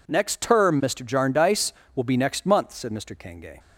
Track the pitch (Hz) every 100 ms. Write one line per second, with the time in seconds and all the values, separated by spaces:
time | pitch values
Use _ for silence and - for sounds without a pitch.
0 | - 160 208 - - 226 196 147 131 -
1 | 123 131 135 135 170 214 - - _ -
2 | 120 127 135 - 180 196 131 - 120 107
3 | - 95 95 85 85 - _